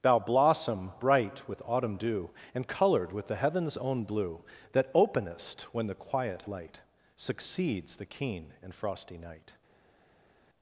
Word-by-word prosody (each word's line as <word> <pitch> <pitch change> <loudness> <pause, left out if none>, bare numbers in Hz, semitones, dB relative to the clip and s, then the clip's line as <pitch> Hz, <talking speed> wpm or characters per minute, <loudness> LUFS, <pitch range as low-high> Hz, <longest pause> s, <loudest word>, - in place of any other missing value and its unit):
Thou 125 -2 +8
blossom 120 -6 +4
bright 135 0 +3
with - - -8
autumn 120 -4 0
dew, 105 -5 -2 0.2
And 125 0 -3
coloured 190 - +3
with 105 0 -6
the - - -2
heaven's 155 +2 0
own 130 -2 -1
blue, 100 -6 -3 0.3
That 130 0 +3
openest - - +2
when 115 -2 -1
the 95 - -5
quiet 120 -8 -4
light 95 -6 -10 0.4
Succeeds 115 - -3
the - - -11
keen 90 - -6
and - - -15
frosty 90 - -6
night. 85 -2 -17
115 Hz, 140 wpm, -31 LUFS, 95-135 Hz, 0.4 s, Thou